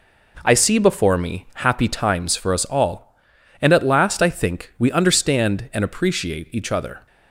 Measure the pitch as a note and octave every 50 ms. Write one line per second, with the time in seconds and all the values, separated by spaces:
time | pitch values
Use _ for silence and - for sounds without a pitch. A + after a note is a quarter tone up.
0 | _ _ _ _ _ _ _ - - A#2+ B2 A#2+ - - G#3+ A3+ G3+ G3 - -
1 | G#2+ G2 F#2+ F2+ F2+ E2+ - F2+ - - - - - B2 B2 - B2 A#2+ - -
2 | - G#2+ F#2+ F2 F2 F2 - - - F#2+ F#2 F2 - - C3+ C#3 B2 F2 - -
3 | - _ _ _ _ _ _ _ _ _ _ _ - D3 E3+ D#3+ - C3 C3+ C#3
4 | E3+ G3+ - - E3+ F3 - - - F2+ F2 E2+ - - _ _ A#2 C3+ - E3
5 | F#3 F#3 E3 - - D#3+ C#3+ B2 A2+ G#2+ G2+ G2 A#2 - - A2 G#2 F#2 - -
6 | F3 F#3 F3 - - E2+ D#2 D#2+ E2 - - A2+ - - G#2+ F2+ - - - -
7 | - _ _ _ _ _